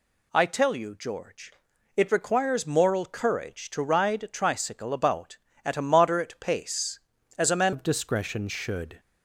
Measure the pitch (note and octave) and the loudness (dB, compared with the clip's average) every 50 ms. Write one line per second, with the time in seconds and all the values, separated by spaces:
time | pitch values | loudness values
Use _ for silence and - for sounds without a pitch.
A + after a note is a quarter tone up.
0 | _ _ _ _ _ _ - D#3 F3 F3 - - C#4 C#4 G#3+ C3 A2 G#2 G#2 _ | _ _ _ _ _ _ 2 2 2 2 2 2 2 2 2 -4 -6 -8 -10 _
1 | - B2 G#2 F2 - - _ - - - _ _ _ _ _ _ _ _ _ - | -8 -6 -6 -8 -10 -14 _ -20 -20 -20 _ _ _ _ _ _ _ _ _ 0
2 | G3 - A3 G3+ - - A3 B3 C4+ C4+ C4 A3+ - D3+ D3 D#3 F3+ F#3+ F#3+ F#3+ | 2 2 2 -2 0 0 0 0 0 0 -2 -2 -2 2 4 4 4 6 4 0
3 | F3 - - - - A#3 F3 F#2+ C#2+ - - - - - - - C#3+ C#3 D#3+ F3 | -4 -6 -8 -2 0 0 0 0 -4 -8 -14 -16 -16 -8 -6 -6 0 2 2 2
4 | F#3+ G#3 G#3+ G#3+ G#3+ - - - G3+ F3+ C3+ - - - - - G#2+ A#2+ C#3 C3 | 2 2 0 -4 -6 -12 -6 -2 0 0 0 -2 -6 -8 -8 -8 -6 -6 -2 2
5 | D#3+ C#3+ G#2+ E2 E2+ _ - _ _ _ _ _ _ D3 C#3 D3 C#3 C#3 D3+ E3 | 2 2 2 0 -6 _ -20 _ _ _ _ _ _ -6 -4 -4 0 6 6 6
6 | E3+ E3 E3+ F3 E3 - - _ - - D#3+ G2 - - - - - - - - | 6 6 4 -2 -4 -6 -12 _ -4 -2 -2 -2 -4 -6 -6 -6 -6 -6 -8 -12
7 | _ _ _ _ _ _ - - E3+ E3 F3 F3 F#3 F#3+ E3 C3 - D#3+ D3 - | _ _ _ _ _ _ -2 0 2 2 2 2 2 0 0 -2 -2 -2 -2 -2
8 | - - C3 G#2+ G2 - - G#2+ G2+ G2+ - - - - G2+ F2 E2+ D#2+ - - | -2 -2 -2 -2 -2 -4 -4 -6 -4 -4 -6 -6 -6 -4 -4 -4 -6 -8 -12 -20
9 | _ _ _ _ | _ _ _ _